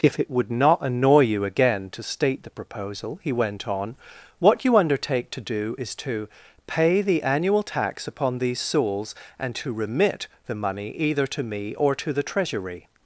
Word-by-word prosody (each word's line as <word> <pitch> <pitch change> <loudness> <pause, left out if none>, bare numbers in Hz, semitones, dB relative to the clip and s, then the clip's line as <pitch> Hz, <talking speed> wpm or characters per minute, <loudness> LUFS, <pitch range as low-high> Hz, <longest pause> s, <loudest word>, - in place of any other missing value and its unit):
"If 150 - +5
it - - -1
would 125 0 0
not 140 +8 +5
annoy 135 +2 +6
you 105 -3 0
again 100 -1 +2
to - - -10
state 135 -3 -1
the - - -15
proposal," 100 - -9
he 150 - -3
went 115 -3 -2
on, 100 +3 -4 0.4
"what 205 +8 +5
you 250 -2 +5
undertake 140 - +2
to 130 - -8
do 110 0 -4
is 125 -6 -6
to 110 -6 -5 0.4
pay 165 +5 +3
the 185 -5 +2
annual 185 +10 +2
tax 210 - -4
upon 130 -4 -2
these 125 -1 -1
souls, 100 +2 -1 0.2
and 130 -2 -5
to 135 - -4
remit 115 - 0 0.2
the 120 - -4
money 100 0 -4
either 150 -3 +1
to 140 +1 -4
me 105 -2 -6
or 145 -1 +3
to 150 - -4
the 145 +1 0
Treasury?" 95 - -4
125 Hz, 185 wpm, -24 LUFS, 105-150 Hz, 0.4 s, annoy